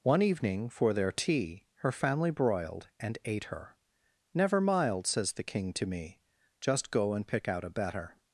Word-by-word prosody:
"One 135 +8 +6
evening 120 - +1
for 115 -2 +3
their 95 -2 +1
tea 100 - -1
Her 135 - 0
family 160 +7 +1
broiled 105 - 0
and 115 0 -5
ate 105 -2 -3
her; - - -11 0.6
'Never 195 +2 +4
mild!' 180 - +2
says - - +2
the - - -6
king 95 -4 -4
to - - -1
me, 90 -1 -8 0.4
'Just 135 -1 +1
go 105 0 +2
and 105 0 -3
pick 115 - -2
out 90 0 -1
a 90 - -7
better. - - -5
110 Hz, 180 wpm, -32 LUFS, 95-145 Hz, 0.6 s, One